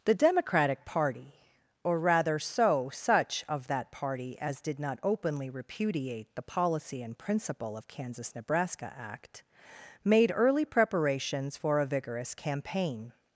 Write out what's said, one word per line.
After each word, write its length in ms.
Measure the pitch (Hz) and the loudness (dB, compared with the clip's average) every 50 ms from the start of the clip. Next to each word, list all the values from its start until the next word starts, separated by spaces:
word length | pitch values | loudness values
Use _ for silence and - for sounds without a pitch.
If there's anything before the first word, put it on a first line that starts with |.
| _ | _
The 100 | - 220 | 2 4
Democratic 680 | 185 294 330 370 359 - - - 165 147 139 135 - - | 6 6 6 6 4 0 2 2 4 4 4 0 -2 -6
party, 500 | - - 165 151 139 120 123 127 139 - _ _ _ _ _ _ _ _ _ _ | -4 0 0 0 0 0 -4 -14 -18 -20 _ _ _ _ _ _ _ _ _ _
or 160 | 175 170 165 | 0 0 2
rather 400 | 160 180 170 165 165 160 156 156 | 4 4 4 4 4 2 0 0
so 500 | - - - - 233 202 156 135 127 131 | -2 -4 2 4 4 6 4 2 0 -4
such 540 | - - - - 220 175 - - - - - | -8 -6 2 4 4 4 4 0 -6 -8 -4
of 200 | - 151 143 127 | -4 -4 -4 -2
that 240 | - 143 131 117 _ | -2 -2 -2 -2 _
party 440 | - - 151 135 135 127 127 127 123 - | -8 -6 -4 -4 -4 -4 -6 -8 -8 -6
as 180 | - 147 139 - | -6 -6 -6 -4
did 200 | - 160 143 139 | -6 -6 -4 -4
not 180 | 147 139 131 - - | -4 -6 -6 -2 -2
openly 440 | 196 214 - - 165 147 143 135 | -2 -2 0 0 -2 -2 -2 -4
repudiate 880 | 131 127 131 123 - - - 214 214 180 151 131 131 120 110 110 _ _ | -6 -8 -10 -12 -12 -6 -2 -2 0 0 -2 -2 -4 -6 -8 -10 _ _
the 80 | - | -12
policy 640 | - - - 180 180 175 165 151 - - 143 127 123 | -12 -6 -2 0 2 2 0 -2 -4 -8 -10 -8 -8
and 120 | 117 120 | -10 -10
principle 600 | - - - 208 220 - - 139 _ 113 110 107 | -8 -4 -2 -2 -2 -2 -4 -6 _ -6 -6 -6
of 100 | 110 - | -8 -10
Kansas 460 | - - - 131 123 117 - 117 - - | -12 -10 -8 -8 -8 -8 -10 -10 -10 -10
Nebraska 580 | 123 113 - 151 170 180 175 - - - 101 - | -12 -2 0 2 2 2 0 -4 -10 -12 -12 -10
act, 460 | 135 117 107 - - - - - - _ _ _ _ - - - - - - - _ _ | -12 -12 -12 -12 -14 -16 -20 -20 -20 _ _ _ _ -20 -20 -20 -20 -20 -20 -20 _ _
made 280 | 202 214 220 233 - - | 4 6 6 6 4 4
early 320 | - 226 262 277 302 302 | 4 4 4 4 2 -2
preparations 920 | - - 240 220 - - 175 156 143 139 131 - - - 139 135 139 - | 0 2 2 2 4 2 2 2 2 2 0 -2 -4 -4 -4 -4 -4 -6
for 240 | - - 156 147 147 | -4 0 2 2 2
a 60 | 143 | 2
vigorous 480 | 135 143 135 - 131 117 120 127 - - | 2 -2 -2 -2 -4 -6 -6 -6 -8 -12
campaign. 800 | - - 156 143 143 - - - 190 185 160 127 110 113 123 - _ _ _ _ | -8 -6 -4 -4 -4 -6 -4 -2 -2 -2 -2 -2 -6 -10 -14 -16 _ _ _ _